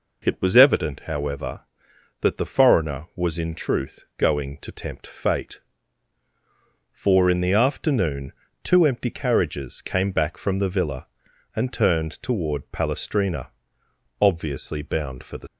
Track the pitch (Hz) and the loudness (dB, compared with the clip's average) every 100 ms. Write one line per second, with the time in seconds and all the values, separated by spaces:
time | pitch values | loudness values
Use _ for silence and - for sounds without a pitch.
0 | _ _ - - 92 110 139 104 78 67 | _ _ -4 0 4 6 6 4 -2 -6
1 | - 76 73 69 67 69 _ _ _ _ | -6 -4 -4 -4 -6 -8 _ _ _ _
2 | _ _ 101 - 85 - 131 90 76 69 | _ _ -2 -2 -4 4 6 6 2 -6
3 | 80 - 87 78 82 80 - 101 67 - | -8 -4 -2 -2 -4 -4 -2 -2 -4 -12
4 | _ - 82 73 69 71 - - 78 67 | _ -2 0 0 -4 -8 -12 -8 -8 -10
5 | - - 101 80 - - _ _ _ _ | -16 -4 -2 -2 -4 -18 _ _ _ _
6 | _ _ _ _ _ _ _ _ _ _ | _ _ _ _ _ _ _ _ _ _
7 | 101 95 90 90 90 101 131 - 160 135 | 2 4 4 2 2 2 0 0 -2 0
8 | 82 69 67 _ _ _ - 180 156 120 | 0 -2 -8 _ _ _ 0 4 4 0
9 | 120 - 131 113 82 76 64 - - 92 | -6 -4 0 2 0 -4 -8 -10 -4 -2
10 | 98 92 76 - - 95 98 95 80 65 | 0 0 -2 -2 -4 0 0 0 -2 -4
11 | - _ _ _ _ - 127 - 101 82 | -12 _ _ _ _ -4 -4 2 2 2
12 | 80 - - 110 78 73 - - 78 76 | -2 -6 -4 -2 0 -4 -6 -4 -2 -2
13 | - 104 98 76 62 _ _ _ _ _ | -2 0 0 -2 -8 _ _ _ _ _
14 | _ _ 101 85 76 69 - 76 73 80 | _ _ 2 2 -6 -6 -4 -6 -2 -4
15 | 71 65 - 69 - | -4 -8 -12 -12 -12